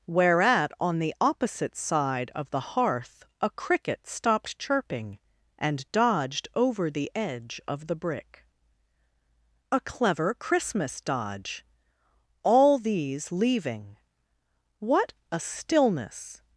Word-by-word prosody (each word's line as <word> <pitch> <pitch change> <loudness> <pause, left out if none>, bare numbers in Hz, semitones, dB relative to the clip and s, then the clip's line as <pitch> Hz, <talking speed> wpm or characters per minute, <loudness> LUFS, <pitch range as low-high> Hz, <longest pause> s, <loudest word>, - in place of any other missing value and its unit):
Whereat 175 +1 +5
on 170 -1 0
the 160 -1 -1
opposite 255 -3 0
side 135 -6 -1
of 150 -3 -7
the 135 -2 -4
hearth 230 - -1 0.2
a 215 +1 0
cricket 355 +9 -2
stopped 220 -2 0
chirping 125 - -3 0.4
and 145 -2 -2
dodged 210 - +2
over 230 -9 +2
the 145 -1 -4
edge 125 - -6
of 145 +2 -6
the 170 - -2
brick 160 - -7 1.3
a 265 - +4
clever 210 -7 0
Christmas 240 - -1
dodge! 100 -8 -5 0.8
All 270 +7 +7
these 155 -10 -3
leaving 130 - -1 0.8
what 300 - +2 0.2
a - - -1
stillness! 215 - 0
175 Hz, 110 wpm, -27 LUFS, -, 1.3 s, All